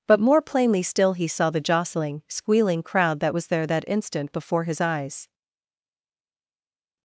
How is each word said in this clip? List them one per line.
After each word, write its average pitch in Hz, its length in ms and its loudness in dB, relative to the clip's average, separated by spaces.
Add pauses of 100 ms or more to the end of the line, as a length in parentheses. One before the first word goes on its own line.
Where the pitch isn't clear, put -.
But 214 120 6
more 269 220 4
plainly 240 420 0
still 190 300 2
he 175 140 -2
saw 160 220 0
the 160 120 -2
jostling, 156 640 -2
squealing 208 560 0
crowd 165 360 0
that 151 160 0
was 170 140 -4
there 160 200 -2
that 160 200 -2
instant 170 460 -4
before 165 320 -4
his 165 160 -4
eyes. 151 480 -4 (1800)